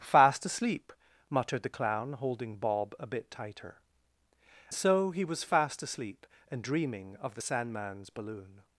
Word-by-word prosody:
"Fast 135 +6 +8
asleep," 230 +5 -1 0.4
muttered - - 0
the - - -2
clown, 110 +5 -1
holding 125 -5 -4
Bob 105 -1 0
a - - -9
bit - - -6
tighter. 105 -1 -12 1.0
So 190 0 +5
he 190 +2 -1
was 165 -2 -3
fast 150 -6 +3
asleep 100 -4 -7 0.3
and 125 -4 -6
dreaming 120 -10 -2
of 130 -6 -6
the 115 - -7
sandman's 105 -5 -4
balloon. 100 -4 -11
115 Hz, 145 wpm, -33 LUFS, 105-145 Hz, 1.0 s, Fast